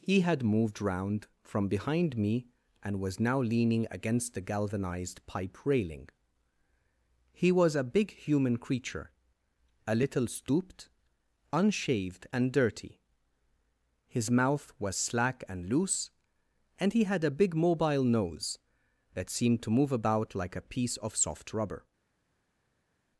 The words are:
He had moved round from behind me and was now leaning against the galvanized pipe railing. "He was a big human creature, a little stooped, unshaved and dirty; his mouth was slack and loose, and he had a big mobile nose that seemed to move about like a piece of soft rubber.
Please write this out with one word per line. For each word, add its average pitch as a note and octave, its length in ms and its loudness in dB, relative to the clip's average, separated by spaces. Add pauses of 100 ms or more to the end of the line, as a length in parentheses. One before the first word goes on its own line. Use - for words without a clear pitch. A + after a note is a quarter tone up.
He F#3+ 180 4
had E3+ 240 2
moved G#2+ 380 2
round G2 460 -2 (160)
from G2+ 240 -2
behind C3+ 480 0
me A2 320 0 (340)
and G2+ 200 -4
was F#2 180 -4
now B2+ 220 2
leaning A2+ 500 2
against A2+ 420 -2
the G2 60 -6
galvanized G2 880 -4
pipe - 400 -8
railing. F2 420 -2 (1300)
"He F3+ 180 2
was E3+ 240 4
a C#3 80 0
big F#3+ 280 0
human C3+ 460 0
creature, - 540 -6 (760)
a A2 100 0
little B2+ 300 0
stooped, - 640 -4 (640)
unshaved C#3+ 800 0
and B2+ 220 0
dirty; - 480 0 (1040)
his A2+ 220 -4
mouth B2+ 500 2
was G2 180 -2
slack B2 520 -2
and F2+ 180 -8
loose, D#3 440 0 (680)
and G3 160 0
he A3+ 120 4
had F3+ 200 0
a C#3+ 120 0
big F3+ 180 2
mobile D#3+ 480 2
nose G#2 560 0 (560)
that F#2 160 -8
seemed A#2+ 320 2
to A2 80 -4
move C#3 220 2
about A2 420 0
like F#2 200 -4
a F#2 140 -10
piece B2 280 -4
of - 200 -8
soft - 380 -4
rubber. G#2+ 320 -6 (1300)